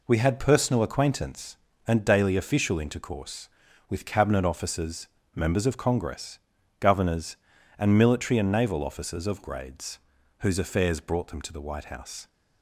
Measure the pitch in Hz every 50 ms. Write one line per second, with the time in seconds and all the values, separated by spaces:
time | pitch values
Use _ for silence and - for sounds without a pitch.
0 | _ - 120 110 120 139 127 - - - 151 143 - - 131 117 110 - - -
1 | 139 147 - - - 67 64 - - - - _ _ _ _ _ _ - 113 113
2 | 101 110 104 101 101 98 92 95 - - 143 143 - - 98 80 76 73 - 85
3 | - - 73 69 65 - - - - _ _ _ _ _ _ _ _ _ 98 92
4 | - - - 110 104 104 107 98 90 87 82 - - 87 - - 82 80 82 -
5 | - _ _ _ _ _ _ 90 80 80 85 104 104 131 123 - - 123 123 120
6 | 85 69 - - - - - _ _ _ _ _ _ _ _ _ - 98 98 95
7 | 92 87 82 82 80 - - _ _ _ _ _ _ _ _ - 104 101 104 107
8 | 113 120 123 120 - - 131 113 101 95 98 110 123 107 90 73 71 69 - -
9 | 76 - - 85 85 104 98 - - - 69 65 65 65 65 - - - - _
10 | _ _ _ _ _ _ _ _ - 101 87 95 90 - - 98 92 87 85 71
11 | - - 85 85 - - - 73 - - 82 78 71 73 73 76 - - - -
12 | - - - - - _ _ _ _ _ _ _